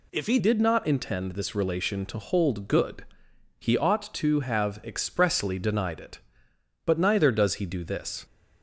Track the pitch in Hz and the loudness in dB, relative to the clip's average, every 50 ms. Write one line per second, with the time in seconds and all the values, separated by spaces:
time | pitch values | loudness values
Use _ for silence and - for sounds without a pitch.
0 | _ _ - 147 147 - 247 247 160 208 240 214 220 226 233 226 226 165 143 127 | _ _ -6 -4 0 2 0 4 4 2 2 4 2 2 2 2 2 2 0 0
1 | - - 101 92 92 92 87 98 95 - - 101 98 92 90 90 - - 98 98 | 0 -4 -4 -2 -2 -4 -4 -4 -6 -2 0 0 0 0 0 -2 -2 -2 -4 -4
2 | 95 - - 107 - - - 180 170 147 113 104 101 - 143 156 - - - - | -4 -4 -6 -8 -4 0 2 4 4 2 2 -2 -2 2 2 2 2 0 -6 -12
3 | - - - - - - - - - _ _ _ - 117 117 113 143 170 202 214 | -16 -18 -20 -20 -20 -20 -20 -20 -20 _ _ _ 0 0 2 2 4 2 0 0
4 | - - - - - 151 151 147 131 127 120 107 104 104 101 107 - 110 - - | -2 -10 -8 -2 0 0 0 0 0 0 0 0 0 0 -4 -6 -12 -8 -8 -6
5 | - - - - 180 170 - - - 95 92 95 92 107 104 104 95 90 82 76 | -8 -6 0 2 2 2 2 -2 -2 -2 -4 -2 -2 0 0 0 -2 -2 -6 -8
6 | 82 - - - _ _ _ _ _ _ _ _ _ _ _ _ _ - 165 160 | -12 -16 -18 -20 _ _ _ _ _ _ _ _ _ _ _ _ _ 0 2 4
7 | 180 196 220 202 160 135 113 107 104 98 - - 104 87 92 90 85 - 98 90 | 4 2 4 6 4 4 6 4 2 2 2 -2 -4 -4 -4 -6 -4 -4 -6 -6
8 | - - - - - _ _ _ _ _ _ _ | -6 -8 -10 -12 -14 _ _ _ _ _ _ _